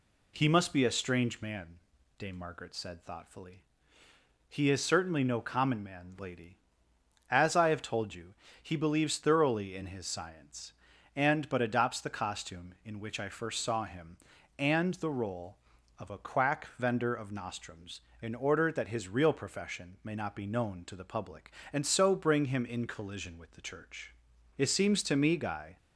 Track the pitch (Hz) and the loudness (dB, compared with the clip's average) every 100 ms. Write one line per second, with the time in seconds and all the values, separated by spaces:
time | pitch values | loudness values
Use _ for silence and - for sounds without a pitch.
0 | _ _ _ - 151 165 170 143 120 - | _ _ _ 2 6 6 6 4 4 2
1 | - 123 120 - 110 104 82 85 _ _ | 0 2 2 -2 -8 -8 -10 -18 _ _
2 | _ _ 101 90 87 87 87 - 92 85 | _ _ -10 -8 -10 -12 -12 -12 -12 -12
3 | - 85 - - 90 90 _ _ _ _ | -12 -14 -14 -18 -18 -20 _ _ _ _
4 | - _ _ _ _ - 143 139 - 170 | -20 _ _ _ _ 0 2 2 4 2
5 | 185 156 127 120 - 127 135 113 98 92 | 4 0 2 0 -2 0 2 0 -6 -12
6 | 90 92 95 87 85 98 _ _ _ _ | -16 -12 -12 -12 -18 -20 _ _ _ _
7 | _ _ _ 127 156 175 165 147 - 113 | _ _ _ 4 6 6 4 2 0 -2
8 | 107 87 85 - - - - 160 156 156 | -2 -8 -18 -20 -20 -20 -4 0 2 2
9 | 151 - 151 160 147 110 98 92 92 95 | 2 2 4 6 6 2 -2 -8 -8 -8
10 | 85 - 82 80 69 - - _ _ - | -8 -8 -8 -14 -18 -16 -16 _ _ -20
11 | _ 139 147 156 139 127 117 117 127 - | _ 2 4 4 2 2 4 4 2 0
12 | 131 - 107 101 - 90 87 - 110 107 | -8 -2 -2 -2 -8 -12 -14 -16 -12 -10
13 | 104 - 98 - 113 - - 113 101 90 | -8 -8 -8 -6 -6 -4 0 0 -2 -10
14 | 82 87 - - _ - 143 160 180 175 | -16 -20 -20 -20 _ -2 2 4 2 0
15 | 160 131 107 90 87 - _ _ _ _ | -2 0 -2 -4 -10 -16 _ _ _ _
16 | 92 98 - 143 131 151 - - 123 120 | -14 -12 -2 2 2 2 -8 -2 0 2
17 | 120 113 104 101 92 - - 82 85 - | 0 -2 -6 -8 -8 -12 -16 -18 -16 -16
18 | _ - 113 117 135 151 160 156 104 117 | _ -10 -8 -2 2 4 4 0 -2 -4
19 | 92 110 156 - 101 - 87 - 87 95 | -2 4 4 2 -6 -10 -10 -10 -12 -14
20 | 113 107 104 107 101 117 110 90 85 92 | -10 -6 -6 -6 -2 0 0 -4 -12 -14
21 | 90 113 92 80 - - - 143 147 - | -6 -6 -6 -14 -20 -20 -6 -4 0 4
22 | 190 185 156 151 139 131 120 120 117 - | 6 6 4 4 2 0 -2 -4 -4 -6
23 | 98 98 90 85 82 - - 87 - - | -8 -8 -8 -12 -18 -14 -14 -14 -14 -16
24 | - - _ _ _ - 135 - 202 202 | -16 -20 _ _ _ -2 0 4 4 2
25 | - 139 147 165 107 78 78 90 _ | 2 4 4 2 -2 -4 -10 -18 _